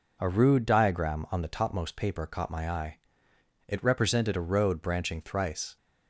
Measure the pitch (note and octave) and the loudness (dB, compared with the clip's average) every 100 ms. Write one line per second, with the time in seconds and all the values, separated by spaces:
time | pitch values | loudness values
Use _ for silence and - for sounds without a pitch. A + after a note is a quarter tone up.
0 | _ _ F#2+ F#2+ C3 C3+ A2+ A2 G#2+ E2+ | _ _ -2 4 6 6 4 4 4 2
1 | D#2 D2+ - F2+ E2 - A2 F#2+ E2 - | -2 -2 -4 -4 -4 -2 -2 -2 -6 -4
2 | G#2 E2+ D#2+ - E2+ E2 D#2+ E2+ D#2 - | -4 -4 -8 -6 -6 -4 -4 -4 -6 -12
3 | _ _ _ _ _ _ - G2+ B2 B2+ | _ _ _ _ _ _ -10 -2 0 2
4 | G#2+ A#2+ A2 F2 E2+ G2+ G2+ E2 F2+ F2 | 2 2 0 -2 0 2 2 0 -2 -2
5 | F2 E2 - F#2+ F2+ D#2 - - _ _ | -2 -8 -6 -4 -4 -6 -12 -14 _ _